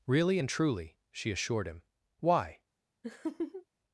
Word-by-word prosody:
"Really 170 +8 +5
and 135 - +1
truly," 120 - 0
she - - -3
assured 110 -5 0
him. 85 +1 -11 0.4
"Why?" 175 +1 +3
130 Hz, 105 wpm, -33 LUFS, -, 0.4 s, Really